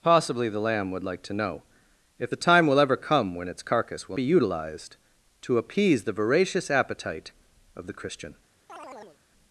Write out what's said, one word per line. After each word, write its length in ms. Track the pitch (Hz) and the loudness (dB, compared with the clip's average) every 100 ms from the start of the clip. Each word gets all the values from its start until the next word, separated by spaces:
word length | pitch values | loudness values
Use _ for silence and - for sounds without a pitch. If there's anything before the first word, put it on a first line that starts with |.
Possibly 480 | 170 170 156 123 120 | 6 4 4 -2 -2
the 100 | 104 | -2
lamb 320 | 110 110 95 | -2 -2 -2
would 120 | 92 | -4
like 180 | 92 90 | -6 -10
to 100 | - | -8
know 300 | 101 95 73 _ _ _ _ _ _ | -4 -4 -6 _ _ _ _ _ _
if 140 | 123 | -8
the 80 | 131 | -2
time 300 | - 175 156 | 4 6 6
will 120 | 139 | 4
ever 180 | 143 127 | 4 2
come 380 | - 151 98 | 2 2 2
when 140 | 87 87 | -4 -8
its 140 | 82 | -10
carcass 460 | - 117 - - - | -2 -2 -2 -10 -8
will 100 | |
be 80 | 95 | -4
utilized 720 | 131 175 107 82 78 78 - - _ _ _ _ | 2 4 4 -2 -6 -12 -16 -20 _ _ _ _
to 160 | - 120 | 0 0
appease 460 | - - 208 127 | 0 0 2 2
the 80 | 113 | 0
voracious 600 | 101 107 151 185 185 - | -4 0 2 2 -2 -2
appetite 600 | 139 113 104 98 80 - _ _ _ _ | 0 0 -6 -8 -10 -14 _ _ _ _
of 120 | - 90 | -16 -14
the 60 | |
Christian. 420 | - 95 - 80 - _ _ _ 339 302 233 208 147 _ _ _ | -12 -14 -12 -16 -18 _ _ _ -20 -18 -18 -20 _ _ _ _